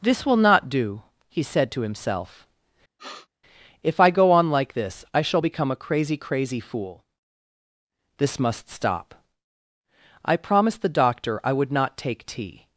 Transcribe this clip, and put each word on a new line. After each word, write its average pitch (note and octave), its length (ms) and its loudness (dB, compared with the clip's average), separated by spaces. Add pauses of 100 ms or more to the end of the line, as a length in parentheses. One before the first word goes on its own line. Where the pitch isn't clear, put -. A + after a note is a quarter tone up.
"This A#3+ 240 0
will B3+ 120 4
not G#3 320 4
do," A2+ 340 -4 (260)
he D#3+ 140 -4
said C3+ 280 0
to C3+ 100 -6
himself. G#2 680 -6 (1400)
"If E3 180 -2
I F3+ 100 8
go F#3 220 4
on E3+ 180 4
like C3+ 240 -2
this G#2 400 -6
I D3 80 2
shall D#3 220 0
become D#3 320 -2
a B2+ 100 -6
crazy D3+ 340 -2
crazy C3+ 440 -4
fool. F#2+ 440 -10 (1160)
This C#3 200 -2
must A#2+ 300 -2
stop! - 460 -6 (1080)
I E3 140 0
promised G#3 460 2
the E3 140 -2
doctor A#2+ 460 0
I C3 120 0
would C3+ 180 -2
not C3+ 240 -2
take - 300 -8
tea. - 500 -12